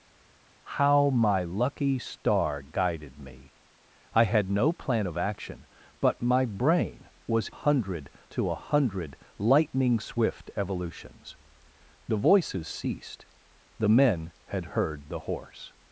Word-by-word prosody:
How 145 0 +4
my 105 -8 +3
lucky 130 - -1
star 70 - -1
guided 75 -2 -3
me! 65 -1 -16 0.6
I 115 - +6
had 105 -3 +2
no 110 +11 +3
plan 120 - -1
of 85 -1 -6
action, 100 +4 -5 0.3
but - - +2
my 125 +2 +3
brain 130 - 0 0.2
was 115 -1 0
hundred 100 - -1 0.2
to - - -1
a - - -2
hundred 95 - -1 0.2
lightning 130 0 +3
swift 110 +2 -2
evolutions. 90 -4 -6 0.7
The 110 - +1
voices 100 - +3
ceased. - - -6 0.5
The 105 -1 +2
men 110 - +4
had - - -6
heard 75 -2 -2
the - - -5
horse. - - -8
105 Hz, 120 wpm, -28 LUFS, 85-130 Hz, 0.7 s, I